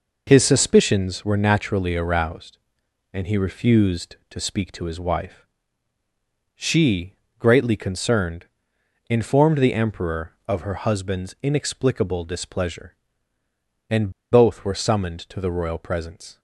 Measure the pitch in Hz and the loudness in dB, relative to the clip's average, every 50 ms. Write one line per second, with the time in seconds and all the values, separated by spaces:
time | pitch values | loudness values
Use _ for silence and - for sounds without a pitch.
0 | _ _ _ _ _ - 139 131 - - 139 123 - - - 214 - - - 98 | _ _ _ _ _ 6 6 6 8 4 2 2 2 4 4 4 4 4 0 0
1 | 92 92 92 - - 104 104 104 101 104 104 101 - - 107 98 92 87 87 85 | 0 -4 -6 -6 -4 -2 0 2 4 2 2 2 0 -4 -4 -2 -2 -2 -2 -2
2 | 85 85 85 85 80 78 - - - - _ _ _ _ _ _ _ _ _ _ | -2 0 0 0 0 -2 -6 -14 -18 -20 _ _ _ _ _ _ _ _ _ _
3 | _ _ - 95 90 82 107 101 95 92 - - - 120 117 110 101 95 87 82 | _ _ -10 -10 -4 -2 -2 0 -2 -2 -4 -2 2 4 4 4 4 2 0 -4
4 | - _ - _ _ _ - 90 - - _ 107 95 - - - 87 85 82 85 | -8 _ -20 _ _ _ -12 -10 -10 -6 _ -6 -6 -6 -10 -10 -10 -10 -8 -6
5 | 87 87 85 80 87 - - _ _ _ _ _ _ _ _ _ _ _ _ _ | -4 -4 -4 -4 -4 -10 -18 _ _ _ _ _ _ _ _ _ _ _ _ _
6 | _ _ _ _ _ _ _ _ _ _ _ _ - - - 160 165 131 98 87 | _ _ _ _ _ _ _ _ _ _ _ _ -8 0 2 2 4 4 2 -2
7 | 87 95 _ _ _ _ _ _ - 117 120 139 127 120 107 - - 104 92 - | -4 -10 _ _ _ _ _ _ 4 4 4 4 4 2 -2 -2 -2 -8 -6 -4
8 | - - 120 107 92 85 82 85 - _ _ _ _ _ _ _ _ _ _ _ | -2 0 0 0 0 -4 -6 -12 -18 _ _ _ _ _ _ _ _ _ _ _
9 | _ _ 120 117 107 - - 139 147 160 160 143 131 127 - 110 113 110 - - | _ _ -2 -2 -2 0 2 4 4 4 4 2 2 0 2 0 -2 -2 -2 -4
10 | 92 82 80 82 80 - _ _ _ - 101 90 - 101 95 - - 117 107 95 | -6 -4 -4 -6 -8 -12 _ _ _ -6 -6 -4 -4 -8 -8 -4 -2 -2 -2 -2
11 | 92 95 95 92 92 90 - _ - 139 147 139 - - - _ - 131 120 - | -4 -6 -6 -6 -8 -12 -12 _ -4 -4 -4 -2 -4 -6 -8 _ -2 -2 0 0
12 | 107 90 92 87 85 80 87 - - _ - 95 90 85 - - - - _ _ | -4 -4 -4 -6 -6 -8 -10 -10 -10 _ -4 -4 -4 -4 -6 -10 -18 -20 _ _
13 | _ _ _ _ _ _ _ _ _ _ _ _ _ _ _ _ _ _ 110 110 | _ _ _ _ _ _ _ _ _ _ _ _ _ _ _ _ _ _ -2 -2
14 | 107 98 - _ _ _ - 120 120 107 - - - 101 95 - - - 110 104 | -2 -2 -6 _ _ _ 6 6 6 6 2 -2 -8 -6 -6 -4 -2 -2 0 0
15 | 95 87 85 85 - _ - 101 92 90 85 87 85 82 82 80 - - 92 85 | -2 -6 -8 -12 -14 _ -10 -6 -6 -4 -4 -4 -4 -4 -6 -8 -6 -6 -6 -6
16 | 82 85 85 _ - - - _ | -6 -10 -16 _ -20 -20 -20 _